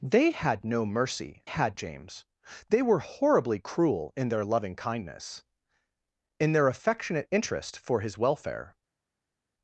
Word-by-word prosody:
They 280 +10 +5
had 115 - -1
no 115 0 0
mercy, 120 +4 -3
had - - -1
James. - - -11 0.5
They 215 +4 +5
were 240 -4 +4
horribly 130 - +2
cruel 170 - 0
in 130 -3 -2
their 110 -2 0
loving 105 -4 -1
kindness, 115 -6 -7 1.0
in 155 0 +3
their 145 -3 +6
affectionate 180 - -1
interest 205 +3 -1
for - - -1
his - - -6
welfare. - - -2
130 Hz, 130 wpm, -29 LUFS, -, 1.0 s, their